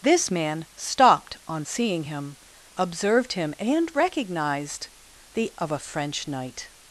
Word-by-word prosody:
This 325 - +5
man 160 -2 -2
stopped 255 -3 +5
on 160 -1 -5
seeing 180 -2 -1
him, 145 -1 -9 0.4
observed 200 +8 +2
him, 160 -5 -3
and 310 - +1
recognized 175 - -1 0.5
the 225 -1 -1
of 170 -3 -4
a 145 - -2
French 145 -1 -4
knight. 130 -3 -8
170 Hz, 130 wpm, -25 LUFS, 150-240 Hz, 0.5 s, This